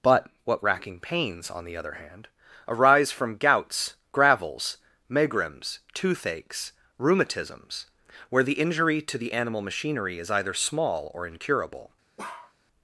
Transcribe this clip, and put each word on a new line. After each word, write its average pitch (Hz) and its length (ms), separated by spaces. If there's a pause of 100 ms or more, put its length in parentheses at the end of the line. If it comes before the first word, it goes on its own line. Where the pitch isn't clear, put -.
But 127 260 (160)
what - 180
racking 92 360
pains, 107 520
on 87 140
the 85 120
other 80 160
hand, 82 340 (400)
arise 135 440
from 113 260
gouts, - 580 (160)
gravels, 107 640 (300)
megrims, 117 720 (140)
toothaches, - 800 (280)
rheumatisms, 135 840 (440)
where 127 140
the 139 160
injury 156 420
to 147 160
the 117 160
animal 113 300
machinery 98 580
is 85 120
either 98 220
small 92 600
or 87 140
incurable? 82 640 (920)